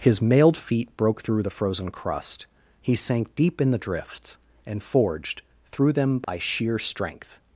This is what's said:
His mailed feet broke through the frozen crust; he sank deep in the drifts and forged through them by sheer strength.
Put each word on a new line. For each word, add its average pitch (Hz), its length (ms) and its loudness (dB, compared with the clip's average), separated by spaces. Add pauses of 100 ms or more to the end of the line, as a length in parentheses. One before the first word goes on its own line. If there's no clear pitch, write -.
His 117 180 4
mailed 139 380 6
feet - 400 -4
broke 110 240 0
through 107 220 0
the 98 100 -4
frozen 92 380 -4
crust; - 560 -8 (340)
he 123 140 0
sank 117 400 2
deep 170 260 0
in 135 80 2
the 127 80 2
drifts - 600 -8 (280)
and 104 160 -8
forged 87 640 -2 (260)
through 143 240 0
them 135 240 0
by 90 220 -6
sheer 113 400 -2
strength. - 600 -6 (160)